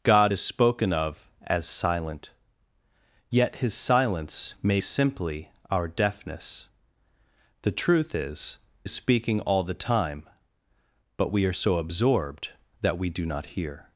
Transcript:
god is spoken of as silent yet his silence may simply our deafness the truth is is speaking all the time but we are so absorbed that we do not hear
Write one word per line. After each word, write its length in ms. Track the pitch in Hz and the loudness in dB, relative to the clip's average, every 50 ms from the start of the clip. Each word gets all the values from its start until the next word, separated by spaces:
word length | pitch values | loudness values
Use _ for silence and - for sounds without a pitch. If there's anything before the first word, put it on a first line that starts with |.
| _ | _
god 300 | 120 107 104 104 101 | 6 6 6 6 4
is 100 | 101 95 | 2 0
spoken 520 | - - - - 120 120 120 - 113 95 87 | -2 -4 0 4 4 4 4 2 0 0 2
of 360 | 80 78 78 76 - - _ _ _ - | 0 0 -2 -4 -8 -20 _ _ _ -4
as 220 | - 90 87 80 | -2 -2 -2 -2
silent 640 | - - - - 87 87 85 82 80 80 76 - - _ _ _ _ _ _ _ _ _ _ _ _ _ _ _ _ _ _ _ _ | -6 -6 -2 0 0 0 0 -2 -6 -8 -10 -14 -20 _ _ _ _ _ _ _ _ _ _ _ _ _ _ _ _ _ _ _ _
yet 280 | 120 120 120 120 - | 2 2 2 2 0
his 160 | - 135 113 - | -4 -4 -2 -2
silence 800 | - - - 127 127 131 117 92 82 78 - - - - - - _ - | -2 2 4 4 4 4 2 0 -2 -4 -6 -8 -8 -8 -10 -10 _ 0
may 160 | 101 98 98 | 2 2 2
simply 720 | - - - - 139 139 135 - 90 82 76 78 80 - _ _ _ _ | 2 0 0 2 2 2 0 -2 -4 -4 -4 -6 -10 -14 _ _ _ _
our 160 | 95 90 87 | -2 -2 -2
deafness 800 | 82 82 - 104 101 - - - - 78 - - - - - - _ _ _ _ _ _ _ _ _ _ _ _ _ _ _ _ _ _ _ - | -2 0 0 0 0 0 -4 -12 -12 -12 -10 -10 -12 -12 -14 -16 _ _ _ _ _ _ _ _ _ _ _ _ _ _ _ _ _ _ _ -2
the 80 | 107 | -2
truth 420 | 98 - - - 175 165 156 - - | -2 0 2 2 2 2 2 0 -4
is 460 | 82 71 71 78 - - - - - _ _ _ _ | -6 -4 -4 -8 -8 -8 -10 -10 -12 _ _ _ _
is 100 | _ - | _ -6
speaking 480 | - - - - 123 117 - - 110 107 | -6 -4 2 2 2 2 2 0 -2 -2
all 220 | - - 98 95 | 0 0 0 0
the 120 | 90 87 87 | 0 -2 -6
time 540 | - - - 120 110 87 78 73 73 76 - _ _ _ _ _ _ _ _ _ _ _ _ _ _ _ _ _ | -6 -2 0 0 0 0 -2 -6 -10 -14 -18 _ _ _ _ _ _ _ _ _ _ _ _ _ _ _ _ _
but 160 | - 95 71 | -2 -2 0
we 140 | 101 104 95 | 2 2 2
are 80 | 95 90 | 2 0
so 240 | - - 107 90 85 | 0 0 0 0 0
absorbed 720 | 80 80 85 87 113 135 131 98 76 71 71 - - - - _ _ _ _ _ | -2 -4 -2 0 2 2 2 2 -2 -4 -10 -12 -14 -16 -16 _ _ _ _ _
that 160 | - 92 82 87 | -2 -2 -2 -2
we 100 | 92 90 | -4 -4
do 160 | 80 90 85 | -2 -4 -4
not 220 | 80 76 73 71 | -4 -4 -6 -8
hear 380 | - - 95 85 73 71 76 - _ _ | -8 -8 -6 -6 -6 -8 -12 -18 _ _